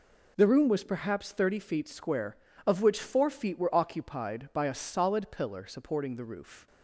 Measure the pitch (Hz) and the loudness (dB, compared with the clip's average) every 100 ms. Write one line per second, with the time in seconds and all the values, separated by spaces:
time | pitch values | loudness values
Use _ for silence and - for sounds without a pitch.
0 | _ _ _ - 202 269 285 202 - 185 | _ _ _ 4 6 8 6 2 0 -4
1 | - 302 - - 190 208 - 156 - - | -2 -4 -4 -2 0 0 -4 -4 -4 -10
2 | - 135 104 - _ - - 185 214 208 | -4 -2 -2 -10 _ -2 0 4 4 4
3 | - 262 294 277 208 170 180 170 160 165 | -2 2 2 0 -6 -2 2 2 0 -6
4 | - 139 107 113 139 151 147 127 - - | -8 -8 -6 -8 -6 -4 -2 -4 -6 -2
5 | 185 214 196 - 123 95 98 - - 151 | 0 0 -6 -6 -6 -6 -12 -16 -6 -4
6 | 139 120 117 90 - - _ _ | -4 -8 -10 -12 -14 -20 _ _